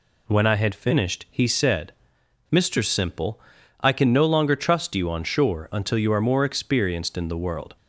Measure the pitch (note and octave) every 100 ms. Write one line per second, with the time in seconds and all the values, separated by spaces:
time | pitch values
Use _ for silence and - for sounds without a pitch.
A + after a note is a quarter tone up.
0 | _ _ - G#2 A2 G#2 G#2+ - - D#3
1 | F2+ - - - B2 - C#3 F2+ D2+ _
2 | _ _ _ _ _ E3 F3+ - G#2 -
3 | F2+ - E2 A2+ - - _ _ C3+ C3
4 | B2+ B2+ D#3+ D#3 D3 C#3+ - E3+ - G2
5 | E2+ E2 E2 - C3+ E2 D#2 G#2+ G2 A2+
6 | G#2+ G#2 A2+ C3 C#3 - - C3+ F#2+ E2+
7 | D#2+ - E2+ E2+ F2 D#2+ - -